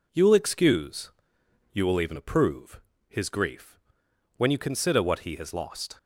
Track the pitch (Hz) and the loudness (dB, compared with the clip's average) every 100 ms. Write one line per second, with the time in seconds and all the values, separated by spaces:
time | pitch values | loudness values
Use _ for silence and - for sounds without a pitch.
0 | _ 160 196 214 - - 170 92 73 - | _ 2 6 6 2 2 4 4 -2 -14
1 | - _ _ _ _ _ _ 101 92 90 | -16 _ _ _ _ _ _ -2 0 0
2 | 82 82 - 165 110 69 - - _ _ | -2 -8 -2 2 2 0 -16 -20 _ _
3 | _ - 95 101 87 - - _ _ _ | _ -8 -6 -2 -4 -4 -20 _ _ _
4 | _ _ _ _ 123 143 - 135 180 131 | _ _ _ _ 0 0 -4 -4 0 0
5 | 87 82 87 76 78 90 76 - - - | 0 -2 -6 -12 -10 -10 -10 -12 -14 -14